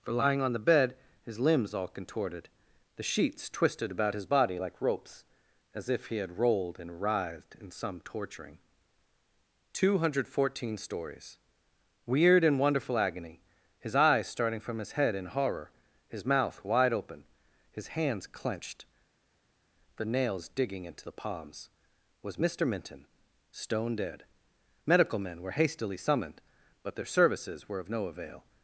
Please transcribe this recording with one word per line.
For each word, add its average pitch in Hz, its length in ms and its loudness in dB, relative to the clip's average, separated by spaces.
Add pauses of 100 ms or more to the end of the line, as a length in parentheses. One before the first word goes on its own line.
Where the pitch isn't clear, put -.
For 113 100 -6
lying 139 300 2
on 131 120 0
the 117 60 -2
bed, 131 360 6 (260)
his 110 180 -10
limbs 131 340 4
all 92 140 -2
contorted, 90 640 -6 (460)
the 110 80 -8
sheets - 460 -2
twisted 131 420 0
about 104 240 0
his 101 100 -6
body 107 340 2
like 90 240 -6
ropes, - 440 -4 (500)
as 107 140 -6
if 123 180 -2
he 113 100 -4
had 92 220 -4
rolled 101 400 2
and 85 220 -10
writhed 92 580 -2
in 95 120 -12
some 92 300 -8
torturing 80 560 -10 (1120)
two 190 280 2
hundred 147 280 0
fourteen 131 500 -2
STORIES 80 600 -10 (720)
WEIRD 165 360 6
AND 147 160 6
WONDERFUL 139 380 2
agony, 85 440 -2 (360)
his 107 180 -8
eyes 139 320 4
starting 113 320 -2
from 113 200 -6
his 104 140 -8
head 127 220 2
in 92 120 -6
horror, 98 440 -2 (360)
his 101 180 -10
mouth 131 400 0
wide 120 260 4
open, 80 340 -4 (460)
his - 180 -10
hands 135 360 -2
clenched, - 600 -8 (1120)
the 110 80 -4
nails 113 420 -2
digging 95 380 -4
into - 180 -14
the - 80 -10
palms, 80 560 -8 (540)
was 98 160 -8
Mister 170 260 0
Minton, 87 420 -4 (460)
stone 113 440 -2
dead 87 280 -6 (640)
Medical 165 320 4
men 90 240 -6
were 92 100 -6
hastily 110 460 0
summoned, 117 420 0 (440)
but 101 120 -6
their 95 100 -6
services 101 600 2
were 95 120 -4
of 90 100 -10
no 110 160 -2
avail. 82 380 -10 (200)